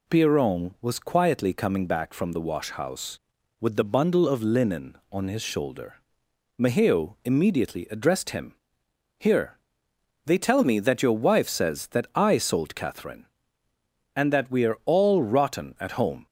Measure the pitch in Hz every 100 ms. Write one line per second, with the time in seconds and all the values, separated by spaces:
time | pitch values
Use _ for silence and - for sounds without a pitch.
0 | _ 165 156 147 120 87 87 - 120 -
1 | - 175 180 135 98 - 101 98 90 85
2 | 78 - 87 82 82 76 - - 67 65
3 | - - _ _ _ _ 113 107 107 127
4 | 165 180 156 135 110 120 117 82 65 -
5 | _ 98 95 110 - 92 71 64 55 -
6 | _ _ _ _ _ - 123 135 220 92
7 | 80 - 127 135 202 156 95 90 - 110
8 | 147 185 - 92 64 _ _ _ _ _
9 | _ _ 208 175 76 _ _ _ _ _
10 | _ _ 143 185 - 269 170 107 101 123
11 | 131 110 143 208 - - 85 73 - 120
12 | - - 208 143 - 87 78 - 80 -
13 | 69 58 - _ _ _ _ _ _ _
14 | _ - 143 139 127 127 113 110 - 175
15 | 202 196 110 127 139 - 71 - 95 -
16 | 101 65 -